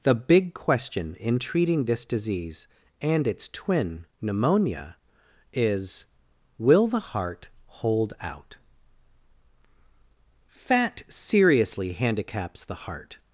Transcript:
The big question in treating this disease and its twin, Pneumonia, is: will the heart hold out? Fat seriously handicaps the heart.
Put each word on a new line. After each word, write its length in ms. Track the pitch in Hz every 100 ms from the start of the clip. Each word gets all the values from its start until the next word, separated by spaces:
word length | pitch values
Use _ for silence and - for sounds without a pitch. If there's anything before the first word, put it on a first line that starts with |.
The 120 | 139
big 400 | 120 123 175 185
question 600 | - - 127 - 98 80 85
in 180 | 110 123
treating 480 | - 170 170 165
this 200 | 117 117
disease 640 | - 117 107 92 82 80 - _ _ _
and 260 | 151 160 143
its 200 | - -
twin, 600 | - - 175 92 82 - _
Pneumonia, 760 | 107 101 127 202 175 76 73 - _ _ _ _ _
is: 540 | - 110 101 95 - - _ _ _ _ -
will 300 | 113 175 226
the 220 | 226 -
heart 400 | 110 90 87 - - -
hold 480 | - 117 110 110 -
out? 340 | 87 73 - - _ _ _ _ _ _ _ _ _ _ _ _ _ _ _ _ _ _ _
Fat 540 | - - 247 240 - -
seriously 840 | - - 214 185 131 107 - 92
handicaps 720 | 82 120 104 - 104 87 -
the 220 | - 90 -
heart. 320 | 85 - - _